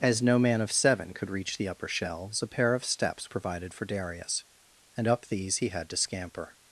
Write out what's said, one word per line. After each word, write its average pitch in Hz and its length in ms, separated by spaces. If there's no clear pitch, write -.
As 120 180
no 123 200
man 120 220
of 107 100
seven 95 420
could 98 160
reach 98 300
the 101 80
upper - 200
shelves, 90 540
a 113 60
pair 120 260
of 123 100
steps - 480
provided 90 460
for - 120
Darius, 90 600
and 113 120
up 120 180
these 95 300
he 120 120
had 82 200
to 90 80
scamper. - 580